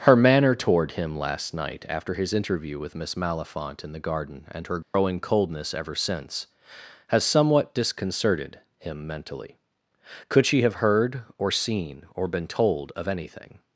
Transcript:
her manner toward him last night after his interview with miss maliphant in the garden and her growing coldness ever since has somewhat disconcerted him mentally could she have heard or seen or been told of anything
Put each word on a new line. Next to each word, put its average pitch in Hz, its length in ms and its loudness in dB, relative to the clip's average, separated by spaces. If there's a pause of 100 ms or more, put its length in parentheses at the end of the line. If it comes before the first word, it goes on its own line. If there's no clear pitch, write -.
her 135 100 12
manner 127 400 6
toward 85 380 2
him 80 220 -4
last 73 380 -4
night 76 340 -6
after 80 280 -6
his 92 180 -2
interview 78 460 -2
with 73 160 -10
miss 82 200 -8
maliphant 80 680 -6
in 76 80 -12
the 78 80 -12
garden 78 500 -6
and 82 160 -10
her 87 140 -6
growing 92 400 0
coldness 82 560 -2
ever 78 180 -6
since - 540 -6 (640)
has 113 140 4
somewhat 151 520 2
disconcerted 95 840 -2 (180)
him 76 260 -10
mentally 73 540 -12 (680)
could 135 200 6
she 135 160 4
have 113 120 2
heard 113 460 2 (160)
or 98 140 0
seen 82 640 -4
or 92 120 -2
been 85 200 -4
told 78 480 0
of 85 120 -6
anything - 520 -8 (160)